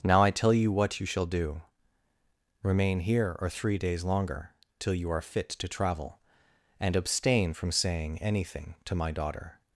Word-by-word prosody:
Now 95 +2 +8
I 100 - +6
tell 110 +4 +4
you 110 -1 +4
what 100 0 +1
you 95 - -4
shall 95 -1 -1
do. 85 -3 -3 1.0
Remain 95 -1 +2
here 110 -1 +1
or 90 -3 -2
three 100 +4 -1
days 90 -3 -2
longer, 95 +1 -2 0.2
till 95 - -1
you 85 -1 -3
are 80 0 -1
fit 80 - -4
to - - -5
travel, 90 -7 -3 0.6
and 95 -2 0
abstain 95 +1 +3
from 90 +2 -4
saying 80 -2 +1
anything 100 -3 -4
to 95 - -3
my 80 -2 -1
daughter. 75 -1 -7
90 Hz, 170 wpm, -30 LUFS, 85-100 Hz, 1.0 s, Now